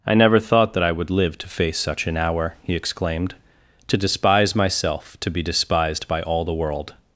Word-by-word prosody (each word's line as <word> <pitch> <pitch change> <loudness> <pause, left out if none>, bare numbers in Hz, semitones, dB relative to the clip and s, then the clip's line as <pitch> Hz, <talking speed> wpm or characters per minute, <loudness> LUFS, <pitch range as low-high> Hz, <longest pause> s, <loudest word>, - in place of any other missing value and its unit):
"I 110 - +2
never 110 0 +7
thought 110 0 +3
that 95 - +1
I 85 - +3
would 85 +2 -5
live 90 -4 +1
to 95 - -10
face 90 -4 -2
such - - -2
an 80 -1 -2
hour," 80 0 -2
he 90 - -3
exclaimed. 85 +2 -3 0.5
"To - - 0
despise 100 +1 +3
myself 95 -2 -1
to - - -3
be 85 0 -3
despised 80 -1 0
by 80 0 -2
all 80 +1 -1
the 85 -2 -4
world! 75 -2 -5
85 Hz, 200 wpm, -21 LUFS, 80-95 Hz, 0.5 s, never